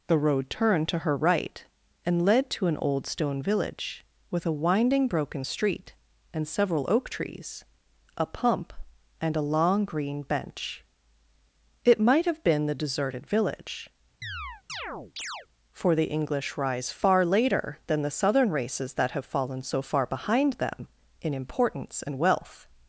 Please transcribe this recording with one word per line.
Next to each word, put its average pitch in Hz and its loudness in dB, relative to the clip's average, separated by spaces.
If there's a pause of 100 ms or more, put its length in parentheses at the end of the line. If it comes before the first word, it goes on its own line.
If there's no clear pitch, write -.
The 165 4
road 143 2
turned 185 2
to 170 -2
her 147 0
right 160 0 (420)
and 175 2
led 240 4
to - 0
an 160 2
old 139 0
stone 139 -2
village - -4 (240)
with 175 -4
a 165 2
winding 220 2
broken 147 -2
street - -4 (380)
and 156 -2
several 180 0
oak 247 2
trees, - -10 (520)
a 156 0
pump, - -2 (480)
and 160 0
a 147 0
long 175 4
green 143 -4
bench. - -6 (1000)
It 240 6
might 311 4
have 320 -2
been 151 2
the 147 -2
Deserted 135 -4
Village, - -4 (1800)
for 170 2
the 160 0
English 147 -4
rise 127 -4
far 185 4
later 196 0
than 151 2
the 147 -2
Southern 220 2
races 131 -4
that 127 0
have 135 -4
fallen 131 -4
so 139 -2
far 139 0
behind 247 0
them - -6 (340)
in 147 -2
importance - -4
and 135 -8
wealth. - -2 (200)